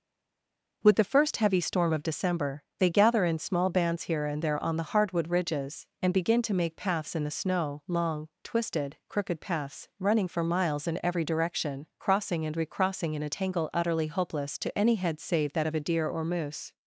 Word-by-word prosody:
With 210 - +9
the 215 +2 +2
first 295 +2 +5
heavy 205 -5 +3
storm 170 -1 +1
of 155 -2 0
December, 155 -3 -2 0.2
they 180 -1 +5
gather 210 +2 +5
in 165 -2 +1
small 180 +2 0
bands 170 -2 +1
here 155 -3 -1
and 150 +1 -3
there 150 -2 0
on 165 - -1
the 165 -2 -4
hardwood 185 -6 +2
ridges, 165 -5 -2
and 185 0 +2
begin 225 +6 +3
to 215 -4 -1
make 170 -3 0
paths 170 -5 -3
in 160 - -1
the 150 - -3
snow, 155 -5 -2
long, 165 -3 -1 0.2
twisted, 160 -11 -2
crooked 185 -6 -3
paths, 150 -7 -5
running 205 0 +3
for 170 -1 -2
miles 170 -2 0
in 165 - -1
every 175 -1 0
direction, 160 -3 -1
crossing 190 -5 +1
and 155 +1 -4
recrossing 165 0 -1
in 150 - -3
a 150 - -4
tangle 180 0 -2
utterly 170 -2 +1
hopeless 155 -4 -3
to - - -4
any 230 +3 +5
head 170 -7 -2
save 155 -4 0
that 155 0 0
of 160 - -3
a 155 - +1
deer 160 +1 0
or 160 - -3
moose. 160 -3 -4
170 Hz, 195 wpm, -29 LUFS, 155-185 Hz, 0.2 s, With